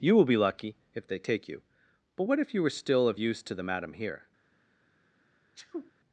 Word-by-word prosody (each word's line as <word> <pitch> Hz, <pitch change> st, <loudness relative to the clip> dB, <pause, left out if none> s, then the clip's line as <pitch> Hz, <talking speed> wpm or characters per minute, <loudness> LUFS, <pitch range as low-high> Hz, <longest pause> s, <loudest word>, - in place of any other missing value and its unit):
You 195 Hz, +9 st, +7 dB
will 200 Hz, -5 st, +9 dB
be 125 Hz, -, +4 dB
lucky 105 Hz, +1 st, 0 dB, 0.2 s
if -, -, -9 dB
they -, -, -6 dB
take -, -, -2 dB
you, -, -, -11 dB, 0.5 s
but 185 Hz, -, -1 dB
what 275 Hz, +10 st, +2 dB
if 290 Hz, -, -2 dB
you 190 Hz, -5 st, +1 dB
were 150 Hz, -, +3 dB
still 135 Hz, -3 st, +2 dB
of 105 Hz, -2 st, -3 dB
use 115 Hz, 0 st, -2 dB
to -, -, -8 dB
the 95 Hz, -, -8 dB
madam 90 Hz, -1 st, -5 dB
here? 110 Hz, -1 st, -8 dB
120 Hz, 195 wpm, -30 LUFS, 105-180 Hz, 0.5 s, will